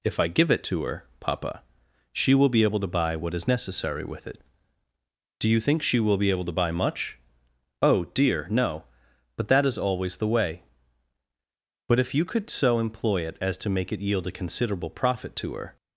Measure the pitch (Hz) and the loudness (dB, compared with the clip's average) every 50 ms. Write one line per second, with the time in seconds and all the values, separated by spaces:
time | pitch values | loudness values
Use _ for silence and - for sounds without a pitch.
0 | _ 104 - - 85 85 87 - 170 160 123 - - - 95 82 73 64 71 - | _ -2 0 0 0 2 2 2 4 4 2 0 0 -4 -2 -2 -2 -4 -6 -6
1 | - _ _ _ - - 71 - - - - - _ _ _ _ _ _ _ _ | -10 _ _ _ -4 -4 -4 -2 -4 -8 -8 -10 _ _ _ _ _ _ _ _
2 | _ _ _ - - - 135 135 139 135 117 113 110 104 104 104 98 87 87 87 | _ _ _ -2 2 4 6 6 6 4 6 4 4 4 2 0 -2 0 0 0
3 | 82 82 82 80 80 85 82 87 - - 127 120 - - 87 - - 78 73 76 | 0 0 -2 -2 -4 -4 -4 -2 0 0 -2 0 -2 -6 -6 -6 -4 -4 -4 -6
4 | 80 - 76 - - - - - - _ _ _ _ _ _ _ _ _ _ _ | -6 -8 -10 -10 -10 -14 -14 -14 -18 _ _ _ _ _ _ _ _ _ _ _
5 | _ _ _ _ _ _ _ _ - 110 113 113 110 - 151 160 - - - 120 | _ _ _ _ _ _ _ _ 2 2 2 4 4 2 0 0 0 0 0 2
6 | 110 107 101 95 101 98 95 90 90 87 80 92 87 82 85 85 98 143 - - | 4 2 2 2 2 2 2 0 -2 -2 0 0 0 0 0 0 0 -2 -2 -4
7 | - - - _ _ _ _ _ _ _ _ _ _ _ _ _ - 151 127 95 | -10 -10 -12 _ _ _ _ _ _ _ _ _ _ _ _ _ 2 2 4 2
8 | 87 - _ 135 139 127 90 78 71 85 107 123 123 90 78 76 - _ _ _ | 0 -2 _ 2 2 2 2 0 -2 -2 0 0 0 0 -2 -6 -10 _ _ _
9 | _ _ _ _ _ _ _ - 110 - 131 139 139 139 120 92 90 98 95 90 | _ _ _ _ _ _ _ -8 0 2 2 4 4 2 0 0 0 0 0 0
10 | 92 92 - - 110 107 113 117 101 82 85 87 _ _ _ _ _ _ _ _ | -2 -4 -2 -2 -2 0 2 0 0 0 -4 -8 _ _ _ _ _ _ _ _
11 | _ _ _ _ _ _ _ _ _ _ _ _ _ _ _ _ _ - 120 120 | _ _ _ _ _ _ _ _ _ _ _ _ _ _ _ _ _ 2 2 2
12 | 127 - - 143 175 - - 226 208 - - - - 123 120 117 113 113 110 - | 2 0 0 -2 -2 0 -2 -4 -4 -4 -2 2 2 2 4 2 0 -2 -4 -2
13 | - 110 101 90 82 82 - - 95 95 90 - - 104 98 95 92 - 107 92 | 0 0 0 2 0 -4 -4 -2 -2 -2 -2 -2 -2 0 0 0 0 -2 -4 -4
14 | 101 101 104 95 85 92 - - 92 87 - - 123 107 101 90 85 80 - - | -2 0 0 0 -2 -4 -6 -4 -6 -6 -2 -2 -2 -2 -2 -4 -4 -8 -4 -2
15 | - 123 127 - - - - - - 82 60 50 52 - - _ _ _ _ | 0 0 0 -2 -8 -10 -8 -6 -6 -6 -6 -8 -10 -10 -14 _ _ _ _